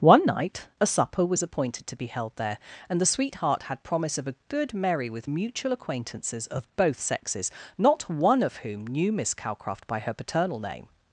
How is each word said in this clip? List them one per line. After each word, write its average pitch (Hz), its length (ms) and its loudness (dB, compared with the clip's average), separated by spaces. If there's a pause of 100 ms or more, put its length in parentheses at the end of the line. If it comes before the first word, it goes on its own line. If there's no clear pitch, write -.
One 214 240 10
night - 400 -4 (140)
a 180 80 4
supper - 360 0
was 180 200 0
appointed 135 420 -4
to - 100 -12
be 123 120 -6
held 113 280 -6
there, 107 220 -4 (320)
and 175 100 0
the 185 60 4
sweetheart 180 580 0
had - 200 -8
promise 165 340 -2
of 143 100 -6
a 135 60 -6 (160)
good 294 240 -4
merry 175 380 -2
with 113 180 -8
mutual 214 460 -2
acquaintances - 760 -6
of 127 160 -6 (140)
both 170 240 2
sexes, - 500 -4 (260)
not 277 320 4
one 180 320 4
of 151 220 0
whom 107 240 -8
knew 156 240 0
Miss 175 220 -2
Calcraft - 540 -6
by 110 120 -2
her 110 140 -4
paternal 165 480 -2
name. 87 260 -8 (260)